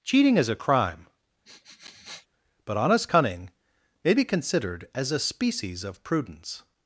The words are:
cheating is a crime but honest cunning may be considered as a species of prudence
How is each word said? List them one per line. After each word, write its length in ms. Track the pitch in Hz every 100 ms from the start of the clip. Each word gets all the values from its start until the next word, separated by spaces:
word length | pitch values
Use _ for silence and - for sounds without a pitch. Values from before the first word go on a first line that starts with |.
cheating 340 | - 269 277 220
is 120 | 117
a 60 |
crime 520 | 107 - 135 95 82 - _ _ _ _ - - - - - - - _ _ _ _ -
but 120 | 104
honest 320 | 135 226 -
cunning 420 | 170 123 87 92 _ _ _ _ _
may 80 | -
be 120 | 240
considered 640 | 262 185 - 175 98 87 92
as 160 | - 135
a 80 | 151
species 640 | - - 247 226 95 87
of 180 | 98 92
prudence 600 | - 160 110 76 - - _ _